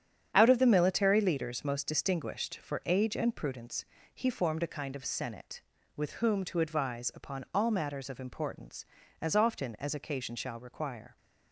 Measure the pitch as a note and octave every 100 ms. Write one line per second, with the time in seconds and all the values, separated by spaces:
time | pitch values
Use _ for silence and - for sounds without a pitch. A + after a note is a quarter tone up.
0 | _ _ _ - A3+ B3 B3+ G3 F3+ -
1 | G3 G#3 G3+ C#3+ A#2+ B2+ C#3+ C#3 - C#3
2 | - F3 A#2 - - - - C#3 - F#3
3 | G#3+ - A#3 - D3 A#2 A#2+ - - -
4 | - - B3+ - E3 D#3 D#3+ - C#3 C3+
5 | - - C3 G#2+ - - _ _ _ -
6 | D3 - A3+ G3+ F#3 F3 D#3+ D#3 C3+ A#2+
7 | B2 B2+ - C3+ - F#3+ A#3 G#3 D3 C#3
8 | C3+ B2+ B2+ - D3+ - A#2 - - -
9 | - _ D#3+ G#3 A3+ - B2+ G#2+ D3 C#3+
10 | - C#3 - A#2+ C3 A#2 A#2+ - D3 A#2
11 | - - _ _ _